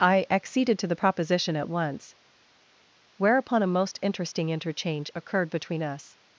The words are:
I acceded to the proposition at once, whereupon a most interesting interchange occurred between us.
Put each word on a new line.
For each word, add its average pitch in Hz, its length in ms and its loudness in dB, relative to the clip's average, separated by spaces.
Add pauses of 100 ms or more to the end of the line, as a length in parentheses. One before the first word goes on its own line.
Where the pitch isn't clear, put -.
I 185 280 4
acceded 226 480 0
to 185 80 -4
the 170 80 0
proposition 175 640 0
at 147 100 -4
once, 160 480 -6 (1040)
whereupon 226 440 2
a 190 60 4
most 185 340 0
interesting 180 460 -2
interchange 160 680 -4
occurred 175 360 -4
between 165 340 -4
us. 143 320 -8 (240)